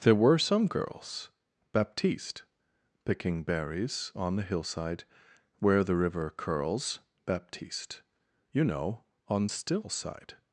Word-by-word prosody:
There 115 Hz, -2 st, +9 dB
were 120 Hz, +10 st, +8 dB
some 205 Hz, +7 st, +5 dB
girls, 185 Hz, -, -4 dB, 0.4 s
Baptiste, 105 Hz, 0 st, 0 dB, 0.6 s
Picking 85 Hz, -3 st, -1 dB
berries 85 Hz, -, -2 dB
on 90 Hz, -1 st, -1 dB
the 105 Hz, -, 0 dB
hillside, 85 Hz, -3 st, -3 dB, 0.6 s
Where 100 Hz, -1 st, +6 dB
the 95 Hz, -2 st, +2 dB
river 85 Hz, -3 st, 0 dB
curls, -, -, -2 dB, 0.3 s
Baptiste, 90 Hz, -1 st, -5 dB, 0.5 s
You -, -, +4 dB
know, 115 Hz, +5 st, -1 dB, 0.2 s
on 105 Hz, 0 st, +1 dB
still 175 Hz, -, -2 dB
side. -, -, -6 dB
95 Hz, 115 wpm, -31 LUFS, 85-110 Hz, 0.6 s, There